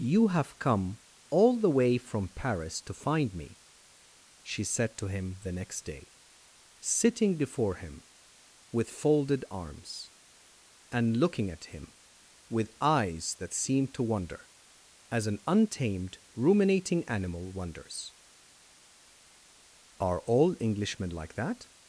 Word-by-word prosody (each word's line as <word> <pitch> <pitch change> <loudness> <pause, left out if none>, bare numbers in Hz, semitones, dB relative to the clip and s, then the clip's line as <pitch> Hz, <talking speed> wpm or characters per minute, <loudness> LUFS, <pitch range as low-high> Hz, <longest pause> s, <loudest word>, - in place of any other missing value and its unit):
"You 205 - +5
have 160 -7 0
come 100 -6 +1 0.3
all 225 - +7
the 220 -4 +4
way 125 -4 +5
from 110 -6 -5
Paris 80 -3 -4
to - - -10
find 145 - 0
me?" 80 -4 -12 0.8
she 105 - -4
said 115 +1 0
to 105 -3 -5
him 95 -1 -5
the 95 - -6
next 90 +1 -6
day, - - -12 0.7
sitting 220 -5 +3
before 120 -9 -1
him 85 -6 -14 0.7
with 115 -1 0
folded 145 -3 +2
arms, 85 -6 -10 0.8
and 115 -2 +2
looking 120 - +1
at 80 -2 -12
him - - -15 0.6
with 110 -1 -2
eyes 105 - +2
that - - -9
seemed 135 0 +1
to 120 -3 -1
wonder 95 -7 -4 0.6
as 115 -2 0
an 105 -1 -3
untamed 130 - +1
ruminating 190 - +4
animal 95 -5 -5
wonders. 90 -4 -9 1.9
"Are 90 -2 0
all 150 +10 +5
Englishmen 105 -4 -2
like 80 -1 -10
that?" - - -5
115 Hz, 125 wpm, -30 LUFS, 95-150 Hz, 1.9 s, all